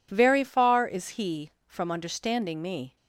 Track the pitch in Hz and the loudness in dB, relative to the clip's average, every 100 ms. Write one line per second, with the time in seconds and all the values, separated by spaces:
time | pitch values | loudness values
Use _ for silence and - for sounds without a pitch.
0 | _ 196 247 277 269 - 247 247 240 180 | _ 4 6 4 2 2 4 4 0 -6
1 | - - 190 156 151 _ _ - 170 170 | -8 -6 -4 -4 -10 _ _ -8 -6 -4
2 | 170 - 226 240 190 160 175 170 131 _ | -8 -6 -4 -2 -4 -6 -6 -8 -10 _